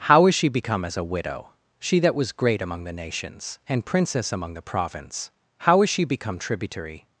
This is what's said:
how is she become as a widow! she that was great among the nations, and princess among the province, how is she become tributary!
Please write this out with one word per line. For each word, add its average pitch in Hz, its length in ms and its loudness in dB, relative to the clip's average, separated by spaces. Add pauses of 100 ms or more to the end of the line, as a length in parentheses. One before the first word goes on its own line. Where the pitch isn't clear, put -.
how 156 200 10
is 190 80 6
she 160 160 2
become 113 340 -2
as 85 140 -6
a 90 60 -2
widow! 82 460 -6 (300)
she - 200 2
that 165 160 4
was 135 160 -2
great 117 280 0
among 87 260 -6
the 87 60 -8
nations, 85 680 -10 (100)
and 127 160 -2
princess 170 460 0
among 85 240 -6
the 80 60 -12
province, 82 680 -6 (300)
how 185 240 6
is 202 80 2
she 185 120 0
become 120 360 -4
tributary! 87 680 -8 (160)